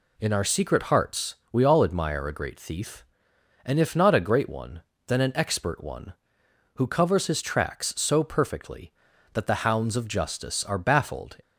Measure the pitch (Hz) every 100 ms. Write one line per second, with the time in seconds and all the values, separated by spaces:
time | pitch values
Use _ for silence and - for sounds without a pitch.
0 | _ _ 107 104 98 - 196 151 - 139
1 | - - - - _ 120 135 160 98 87
2 | 78 73 69 73 69 - - 82 - -
3 | _ _ _ _ _ _ - 143 160 156
4 | 196 143 87 123 - 69 62 82 _ _
5 | - 127 131 147 160 - 87 - 76 62
6 | 95 - _ _ _ _ _ - 127 -
7 | 170 190 - 156 - 131 90 - - -
8 | - 151 151 - 139 - - 62 - _
9 | _ _ _ - 104 104 113 113 113 117
10 | 110 101 76 - - - - 98 90 143
11 | - 60 50 - _